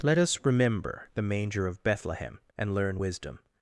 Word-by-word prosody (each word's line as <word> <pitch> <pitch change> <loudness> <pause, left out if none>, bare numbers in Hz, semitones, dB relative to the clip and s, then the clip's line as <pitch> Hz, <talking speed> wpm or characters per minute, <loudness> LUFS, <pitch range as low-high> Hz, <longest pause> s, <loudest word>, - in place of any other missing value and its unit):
Let 155 +2 +5
us 175 -1 +4
remember 125 - +2
the 110 - -2
manger 100 -1 -1
of 90 +2 -8
Bethlehem, 105 -2 -2 0.2
and 105 -2 -2
learn 95 -1 0
wisdom. 95 -1 -5
105 Hz, 165 wpm, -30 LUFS, 95-120 Hz, 0.2 s, Let